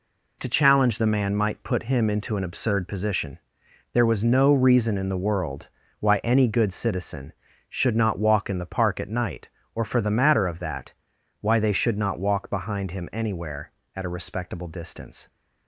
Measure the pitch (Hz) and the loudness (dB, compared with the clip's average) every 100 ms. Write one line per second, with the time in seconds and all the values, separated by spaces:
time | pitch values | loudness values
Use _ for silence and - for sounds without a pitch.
0 | _ _ _ _ 123 - 143 139 127 107 | _ _ _ _ -4 2 4 6 4 2
1 | 110 107 101 101 107 - - 117 110 127 | 2 2 0 0 0 -2 -2 -2 0 0
2 | 107 104 - 104 90 - 113 101 87 98 | 2 0 -2 -4 -4 -4 0 0 -2 -4
3 | 104 92 78 69 _ _ _ _ _ 123 | -4 -4 -8 -12 _ _ _ _ _ 2
4 | 117 107 113 131 139 143 127 123 113 101 | 4 4 2 4 4 6 6 4 4 0
5 | 95 92 98 101 78 69 - _ _ _ | -2 -2 0 0 -2 -6 -12 _ _ _
6 | 107 104 110 131 123 117 104 - 117 92 | 2 2 2 2 4 2 0 0 -2 -2
7 | - 73 71 _ _ _ _ - 131 110 | -6 -8 -10 _ _ _ _ -4 0 2
8 | 113 87 107 107 - 92 87 - 110 - | 0 2 2 2 2 -4 -4 0 0 0
9 | 85 117 110 64 - _ _ - 113 123 | -4 -4 -4 -6 -14 _ _ -6 -2 0
10 | 107 110 139 135 92 85 85 67 - _ | 0 2 2 2 0 -2 -6 -6 -10 _
11 | _ _ _ _ 107 113 107 101 120 104 | _ _ _ _ 0 2 2 0 0 0
12 | 101 71 98 101 - 95 92 101 95 92 | -2 -2 0 -2 -2 -6 -4 -4 -4 -6
13 | 87 113 110 90 82 71 71 _ _ 95 | -6 -4 -4 -4 -6 -8 -10 _ _ -8
14 | 90 87 - 95 90 87 85 85 82 - | -6 -4 -4 -6 -6 -8 -6 -8 -8 -8
15 | 62 - - _ _ _ | -10 -12 -14 _ _ _